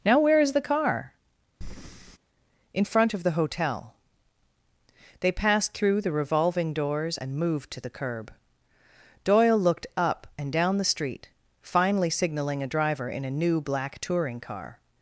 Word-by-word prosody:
Now 240 +7 +7
where 305 0 +6
is 285 -2 +3
the 285 - +3
car?" 295 +2 -1 1.6
"In 195 - +1
front 225 +1 +3
of 185 - -6
the 175 -2 0
hotel." 155 - -2 1.3
They 185 - +3
passed 210 +2 +2
through 205 0 +1
the 190 -4 -2
revolving 160 +3 0
doors 150 +2 -2
and 135 +1 -7
moved 155 -4 -2
to - - -8
the 125 - -9
curb. 120 -4 -8 0.9
Doyle 225 +3 +5
looked 175 -4 +1
up 175 -2 0
and 145 -1 -6
down 175 +6 +1
the 195 - -1
street, 150 -9 -1 0.3
finally 180 0 +2
signaling 150 -4 -1
a 135 - -6
driver 155 -5 -1
in 135 - -6
a 130 - -5
new 165 +4 0
black 140 -1 -4
touring 165 -10 -3
car. - - -12
165 Hz, 150 wpm, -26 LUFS, 145-200 Hz, 1.6 s, Now